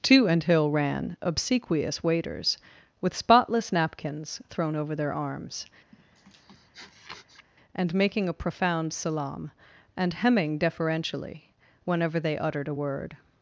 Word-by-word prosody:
To 265 -4 +9
and 165 -2 +3
hill 155 -2 +4
ran 150 +3 -1
obsequious 175 - 0
waiters, 165 0 0 0.4
with 185 0 -1
spotless 230 -1 +5
napkins 155 - -2
thrown 160 -3 -2
over 150 0 -3
their 150 -2 -2
arms, 140 -2 -6 2.1
and 180 -2 -2
making 195 -1 +2
a - - -3
profound 170 -2 -2
salaam, 150 -3 -5 0.4
and 180 -2 0
hemming 185 -8 +2
deferentially, 160 -1 -2 0.3
whenever 170 -2 0
they 155 -2 -1
uttered 150 -2 -3
a - - -3
word. 145 -1 -5
165 Hz, 115 wpm, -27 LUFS, 150-180 Hz, 2.1 s, To